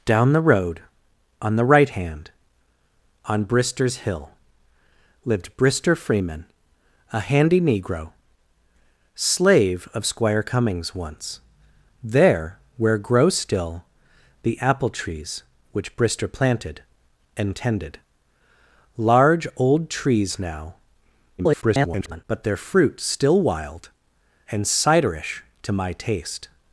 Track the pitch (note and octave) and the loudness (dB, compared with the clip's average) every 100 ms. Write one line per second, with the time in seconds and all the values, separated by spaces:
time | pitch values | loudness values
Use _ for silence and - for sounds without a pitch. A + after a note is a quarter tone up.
0 | - A2 B2 D#3 D#3+ G#2 F2+ D#2+ - _ | 2 4 4 4 4 2 0 -8 -16 _
1 | _ _ _ _ G#2+ A2 B2 D3 C#3+ - | _ _ _ _ -4 0 4 4 4 0
2 | F2 D#2 D#2 _ _ _ _ _ _ _ | -8 -10 -16 _ _ _ _ _ _ _
3 | _ _ - G#2+ G2+ A#2+ B2 - B2+ - | _ _ -4 -2 2 0 0 0 -2 -2
4 | - E2 C#2+ _ _ _ _ _ _ _ | -6 -6 -10 _ _ _ _ _ _ _
5 | _ _ A#2+ G#2 - - C3 - - E3 | _ _ -4 -4 -4 0 2 2 0 0
6 | - G#2+ F2+ D#2 - _ _ _ _ _ | 0 -2 -2 -8 -16 _ _ _ _ _
7 | _ A2 F#2+ C#3+ D#3 F3+ E3 G#2 F2+ E2+ | _ -8 0 2 4 2 2 0 -2 -8
8 | D#2+ _ _ _ _ _ _ _ _ _ | -8 _ _ _ _ _ _ _ _ _
9 | _ - - - F#3 F3 F#2+ F2+ - A2+ | _ -6 -4 2 6 6 4 0 -6 -6
10 | - - A2+ G#2+ G#2 B2 A#2 F2+ E2+ F#2 | -6 -2 0 0 0 0 0 -2 -8 -8
11 | D#2+ D2+ - - _ _ _ _ _ _ | -10 -12 -16 -16 _ _ _ _ _ _
12 | A2+ B2 F3+ F#2 D#2+ - _ - A2 A2 | -2 4 4 4 -4 -14 _ -2 0 0
13 | G2+ A#2+ E3 - - G2 E2+ E2+ _ _ | 2 4 4 2 -4 -4 -4 -8 _ _
14 | _ _ _ _ A#2 A2+ C3 C3+ A#2+ - | _ _ _ _ -6 -2 -2 0 -2 -4
15 | - D#2+ D2+ - _ _ _ G#2 - - | -10 -10 -10 -14 _ _ _ -8 -8 0
16 | A2+ - G2+ - C3 A#2 D#2+ D2+ _ _ | 0 0 -8 -2 0 0 -6 -16 _ _
17 | _ _ _ - G2+ F#2 B2 G#2+ D#2 - | _ _ _ -6 -4 -2 -4 -4 -6 -14
18 | _ _ _ _ _ _ _ _ _ - | _ _ _ _ _ _ _ _ _ -2
19 | A2 A#2+ C#3+ E3+ - - B2+ D3+ D#3+ - | 4 6 6 4 -2 -2 2 2 0 -4
20 | C#3+ A2 F#2+ - F2+ D2+ D#2 - _ _ | 0 2 0 -4 -8 -8 -12 -18 _ _
21 | _ _ _ - F#2 D3 A#2 A#2+ C#3 G2 | _ _ _ -2 -2 0 0 2 0 -4
22 | - E2+ - A2+ A2 G2 - F#3+ C#3 - | -8 -14 -8 -6 -4 -4 0 2 2 0
23 | - - C#3 F#3+ D3 D#2+ D2+ E2+ - _ | -10 0 2 2 2 -2 -8 -14 -20 _
24 | _ _ _ _ - G#2 G2+ - D3+ E3 | _ _ _ _ -8 -4 -2 0 2 2
25 | B2+ D#2 - - _ _ - G2 F#2 F2 | 2 -6 -12 -14 _ _ -6 -4 -4 -6
26 | - G2 - - - _ _ | -6 -6 -6 -14 -16 _ _